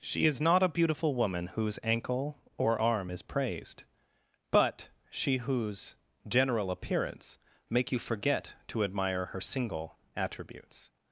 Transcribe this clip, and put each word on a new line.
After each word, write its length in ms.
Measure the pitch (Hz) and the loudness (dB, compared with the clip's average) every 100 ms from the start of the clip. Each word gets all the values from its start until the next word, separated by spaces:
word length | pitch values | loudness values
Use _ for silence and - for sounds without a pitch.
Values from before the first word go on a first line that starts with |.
She 240 | - 165 | -4 2
is 160 | 160 127 | 2 4
not 220 | 160 180 | 4 4
a 40 | 185 | 4
beautiful 460 | 170 165 151 156 | 2 2 2 0
woman 340 | 127 104 90 87 | 2 2 2 -2
whose 320 | - 107 101 | 0 -2 0
ankle 560 | 113 113 - 127 143 - _ - | 0 0 0 -2 -4 -8 _ 0
or 240 | 113 113 | 2 4
arm 300 | 113 110 90 | 2 2 -2
is 120 | 90 | -6
praised, 640 | - 139 127 87 - - - _ _ _ _ _ _ | -4 -2 -2 -4 -8 -14 -18 _ _ _ _ _ _
but 380 | 208 127 - - _ _ | 4 4 -2 -20 _ _
she 280 | - - 131 | -4 0 0
whose 580 | 120 131 107 101 - - _ _ 110 | 0 0 0 -4 -8 -12 _ _ 0
general 440 | 120 135 117 95 | 2 4 2 0
appearance 680 | 90 - 175 85 - - - _ _ _ | -4 -2 -2 -2 -6 -16 -18 _ _ _
make 240 | 120 127 | 0 0
you 60 | 120 | -4
forget 580 | - 107 135 120 - - - | -2 -2 0 0 -2 -18 -6
to 140 | 113 | 0
admire 440 | 98 98 95 92 90 | 0 2 0 0 -2
her 160 | 95 | -4
single 560 | - 135 117 82 82 - _ - | -4 -2 -2 -4 -6 -12 _ -4
attributes. 760 | 92 - 85 - - - - _ _ | -2 -4 -10 -14 -16 -18 -18 _ _